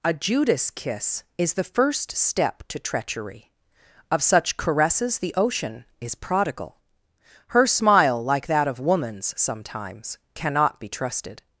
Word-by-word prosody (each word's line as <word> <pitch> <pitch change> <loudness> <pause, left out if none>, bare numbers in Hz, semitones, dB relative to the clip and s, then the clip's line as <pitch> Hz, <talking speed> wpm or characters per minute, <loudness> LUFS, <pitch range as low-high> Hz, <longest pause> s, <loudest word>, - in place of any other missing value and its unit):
A 165 0 +1
Judas 225 - +1
kiss - - -4
is 175 -1 +1
the 190 - -2
first 255 +11 0
step - - +1
to - - -7
treachery; - - -7 0.6
of - - +1
such - - +4
caresses 165 +10 +1
the 180 - -4
ocean 185 - -1
is 120 +1 -6
prodigal. 190 +7 -3 0.7
Her 245 +2 +5
smile, 200 - +5
like 140 +4 -1
that 150 -3 +2
of 130 -3 -5
woman's 130 - -1
sometimes, 110 0 -4 0.2
cannot 150 -1 0
be 110 - -13
trusted. 125 +3 -6
155 Hz, 135 wpm, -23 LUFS, 125-195 Hz, 0.7 s, Her